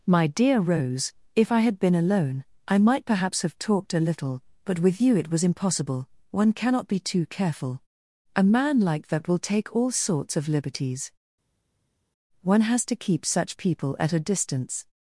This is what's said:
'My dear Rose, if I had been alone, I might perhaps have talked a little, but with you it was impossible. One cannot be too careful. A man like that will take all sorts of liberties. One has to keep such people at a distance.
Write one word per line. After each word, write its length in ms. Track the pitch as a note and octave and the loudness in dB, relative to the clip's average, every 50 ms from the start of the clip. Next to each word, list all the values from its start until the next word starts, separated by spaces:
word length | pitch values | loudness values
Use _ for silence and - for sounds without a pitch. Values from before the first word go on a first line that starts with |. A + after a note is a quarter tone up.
| _ | _
'My 200 | - F3+ E3+ E3 | 4 4 4 4
dear 320 | D3+ D3 - A#3+ C4+ C4+ A3+ | 2 2 2 2 4 4 2
Rose, 540 | F3+ E3+ F3 D#3+ C3+ B2+ B2+ B2+ - - _ - - _ _ | 2 0 0 0 0 -2 -4 -4 -6 -8 _ -16 -20 _ _
if 160 | A3 A3 - | 0 2 2
I 80 | A#3 A3+ | 2 2
had 200 | A3 A#3+ G3+ - | 2 2 0 0
been 140 | - F3+ F3+ | 2 2 2
alone, 480 | E3+ E3+ F3 G3+ G3+ D#3 C3 C3 C3+ - _ - - _ | 2 2 2 2 0 0 -2 -4 -6 -10 _ -20 -20 _
I 100 | - G3 G3+ | 0 2 4
might 260 | G3+ A3+ C4 C#4+ - | 4 4 4 2 0
perhaps 380 | - A3 F#3 F#3 F#3 - - - | -2 0 0 0 -2 -2 -4 -4
have 140 | E3 - _ | -4 -6 _
talked 340 | - - G#3 F#3 - _ - | -2 0 0 0 0 _ 0
a 60 | E3 | 0
little, 420 | D#3+ E3+ D#3+ - D3 C3+ B2+ B2+ _ - - _ _ | 0 0 -2 -4 -4 -6 -6 -8 _ -18 -20 _ _
but 140 | - F#3 E3+ | -6 -2 2
with 200 | E3+ F#3+ F3+ - | 2 0 2 4
you 160 | A#3+ C4 A#3+ | 2 4 4
it 140 | F3 - D#3 | 2 0 0
was 140 | D#3+ D#3+ F3+ | -2 0 2
impossible. 640 | F3+ E3+ - G3 F#3+ D#3+ - D3+ C#3 C3 B2+ C3+ _ - - - _ | 0 0 0 -2 -2 -2 -2 -4 -4 -4 -6 -6 _ -16 -20 -18 _
One 220 | - F#3+ G#3+ A3 G#3 | -2 2 2 2 2
cannot 340 | - G#3+ B3+ B3+ B3+ - | 0 -2 0 0 -2 -2
be 120 | - G#3 F3+ | -2 -4 -4
too 260 | _ - - F#3 D#3+ | _ -2 -2 -2 -2
careful. 540 | _ - - D3+ D#3 D3 - C#3+ B2+ B2+ C3 _ _ _ _ _ _ _ _ _ _ _ | _ -4 -2 -2 -2 -2 -4 -6 -8 -8 -8 _ _ _ _ _ _ _ _ _ _ _
A 80 | G3 F#3+ | 2 4
man 360 | G3 G#3+ B3 C#4 D4 D4 B3 | 4 4 4 2 2 2 2
like 280 | G3+ F3 D#3 D#3 - | 2 2 0 -2 -2
that 200 | - E3 D#3 - | -4 -4 -2 0
will 100 | - F3+ | 0 -2
take 380 | F3 - - G3+ G#3+ G#3 - - | -2 0 -2 -2 -2 -2 -2 -2
all 160 | A#3 B3 B3+ | -2 -2 0
sorts 440 | A#3 - - - F3 C#3 C#3+ - - | -2 -4 -2 -2 -2 -2 -2 -2 -4
of 120 | E3 C#3+ | -4 -2
liberties. 640 | D#3 D3+ D3 C#3+ C#3 - - C#3+ B2+ B2+ C3+ - - _ _ _ _ _ _ _ _ _ _ _ _ _ _ _ _ _ _ _ _ _ _ _ _ _ _ | 0 -2 -2 -2 -4 -6 -6 -6 -6 -4 -8 -10 -14 _ _ _ _ _ _ _ _ _ _ _ _ _ _ _ _ _ _ _ _ _ _ _ _ _ _
One 200 | _ F3+ G3 A3 | _ 2 2 4
has 220 | A3 A3 A#3+ A#3+ - | 4 2 0 -2 -2
to 100 | - A#3+ | -4 -6
keep 280 | - - - F3 D3 - | -6 -2 -2 -2 -2 -2
such 340 | - - F3+ E3+ - - | -2 -2 -2 -2 -4 -8
people 400 | - - F#3+ D#3 - - C3+ C3+ - | -4 -4 -4 -2 -2 -4 -6 -4 -2
at 140 | D#3+ D3+ E3+ | -2 -2 -2
a 60 | E3 | -2
distance. 680 | D#3 - G3+ - - - C#3+ C3 B2 - - - - _ _ _ _ | -2 -2 -4 -4 -4 -4 -4 -6 -6 -6 -10 -14 -14 _ _ _ _